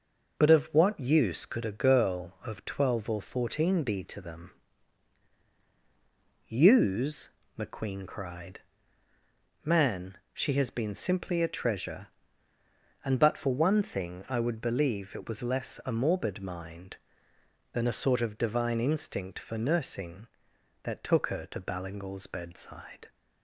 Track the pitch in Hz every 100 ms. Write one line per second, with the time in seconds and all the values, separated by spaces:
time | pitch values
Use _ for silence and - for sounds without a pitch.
0 | _ _ _ _ 151 156 139 147 190 -
1 | 127 156 104 82 - 117 113 101 131 131
2 | 101 90 90 - - 104 - - 139 117
3 | 107 107 - 127 120 - 170 190 120 98
4 | 90 - 87 82 85 _ _ _ _ _
5 | _ _ _ _ _ _ _ _ _ _
6 | _ _ _ _ _ 113 170 247 110 95
7 | 139 - - _ _ - 107 - 107 98
8 | 92 - 92 87 87 101 _ _ _ _
9 | _ _ _ _ _ _ 147 170 139 92
10 | 92 - _ - - 135 127 - 107 98
11 | - 180 - 175 165 - 120 98 - 80
12 | 101 _ _ _ _ _ _ _ _ _
13 | 135 127 151 - 139 127 175 214 - -
14 | 87 90 - 123 120 113 117 120 147 101
15 | 95 110 95 107 120 131 - - - 113
16 | 135 180 110 95 95 87 82 82 92 -
17 | _ _ _ _ _ _ _ 120 120 -
18 | 139 120 117 107 110 117 120 117 123 156
19 | - 104 92 - - 113 120 170 - -
20 | 85 85 117 _ _ _ _ _ - 110
21 | - 160 - 90 80 104 92 92 95 101
22 | 98 98 - 92 87 90 - - - -
23 | - _ _ _